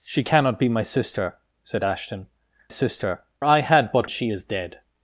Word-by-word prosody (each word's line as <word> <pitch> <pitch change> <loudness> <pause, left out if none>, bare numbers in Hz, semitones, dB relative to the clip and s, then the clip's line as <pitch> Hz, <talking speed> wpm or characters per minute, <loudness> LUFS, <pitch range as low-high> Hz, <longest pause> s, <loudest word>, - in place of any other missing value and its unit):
"She 145 - -2
cannot 135 -5 +3
be 130 - +2
my 115 -1 0
sister," 105 - 0 0.3
said - - -4
Ashton, 95 0 -4 0.4
"sister - - 0 0.2
I 150 +1 +6
had 155 -1 +4
but 125 -2 +1
she 120 -2 -2
is 95 -4 -6
dead." 90 -2 -7
120 Hz, 165 wpm, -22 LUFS, 100-145 Hz, 0.4 s, I